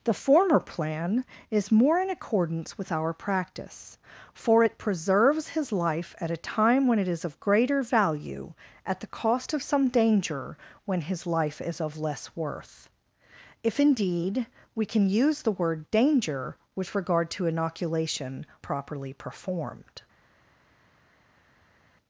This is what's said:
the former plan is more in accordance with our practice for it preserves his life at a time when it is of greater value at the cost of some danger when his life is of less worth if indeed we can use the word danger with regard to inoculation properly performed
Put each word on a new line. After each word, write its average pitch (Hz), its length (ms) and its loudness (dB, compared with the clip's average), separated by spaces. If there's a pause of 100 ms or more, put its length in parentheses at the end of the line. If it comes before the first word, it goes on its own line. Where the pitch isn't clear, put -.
the 226 120 0
former 320 440 6
plan 170 640 -4 (260)
is 208 200 0
more 269 280 4
in 381 100 -2
accordance 170 680 -4
with - 160 -8
our 160 220 -2
practice - 880 -6 (340)
for 226 300 4
it 226 180 2
preserves 208 720 2
his 302 220 -2
life 170 480 -2
at 165 100 -4
a 165 60 -2
time 240 500 2
when 233 140 4
it 185 80 0
is 170 160 -2
of 156 160 -8
greater 240 420 2
value 156 720 -2 (340)
at 185 140 -4
the - 80 -10
cost - 440 -2
of 294 100 -2
some 277 260 0
danger 196 680 2 (280)
when 185 160 -2
his 165 260 -6
life 165 340 -2
is - 200 -6
of 156 180 -4
less 151 380 -6
worth - 520 -10 (760)
if 226 160 0
indeed 208 680 2 (300)
we 220 100 0
can 202 240 4
use 269 320 2
the 208 160 0
word 165 320 -2
danger 208 680 2 (200)
with 185 180 -6
regard 170 380 0
to 185 140 -4
inoculation 160 1000 -4 (120)
properly 139 560 -8
performed - 880 -10 (2000)